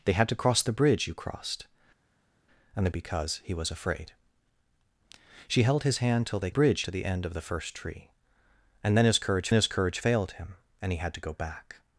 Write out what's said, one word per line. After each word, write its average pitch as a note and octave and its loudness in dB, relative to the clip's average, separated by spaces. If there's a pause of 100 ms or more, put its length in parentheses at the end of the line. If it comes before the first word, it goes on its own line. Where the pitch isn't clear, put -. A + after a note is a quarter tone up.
They G2 4
had A2 4
to A#2+ 0
cross B2 2
the B2+ 0
bridge C3+ 2
you - -8
crossed, - -10 (1080)
and G2+ 0
the F2+ 4
because E2 -4
he G2 -6
was D#2+ -4
afraid. - -6 (1400)
She B2+ 2
held C#3 2
his C#3 0
hand A#2+ 2
till G2+ -4
they F#2 -2
bridge C3+ 2
to - -6
the F#2 -4
end F#2 -2
of D#2+ -4
the E2 -6
first - -6
tree, - -12 (720)
and G#2 4
then A#2 8
his A2 4
courage F#2+ -2
his A2 6
courage F#2 0
failed A#2 0
him F2+ -14 (260)
and F#2+ -2
he E2+ -2
had E2+ -4
to E2 -12
go D#2 -8
back. - -10 (180)